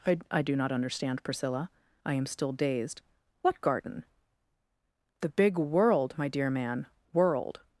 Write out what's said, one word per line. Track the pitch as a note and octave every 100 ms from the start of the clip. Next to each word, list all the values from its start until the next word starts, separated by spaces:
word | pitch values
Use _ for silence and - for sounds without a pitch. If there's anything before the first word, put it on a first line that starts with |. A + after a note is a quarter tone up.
I | - F3 -
I | D#3
do | C#3+
not | C#3 C3+
understand, | B2+ B2+ - C3+ B2+
Priscilla. | - C3 C3+ B2+ E3 _ _ _
I | -
am | C#3
still | C3+ - C#3
dazed. | C3 C#3+ B2+ A#2 - _ _ _ _
What | F4+ -
Garden?" | - B2 - - - _ _ _ _ _ _ _ _ _ _ _
"The | D#3+
big | - G3+ F3
world, | D3 E3 A#3 F3 B2+ -
my | C#3+
dear | C#3 C3+
man; | C3 A#2+ B2 - _ _
world." | E3+ F3+ C#3 - - _ _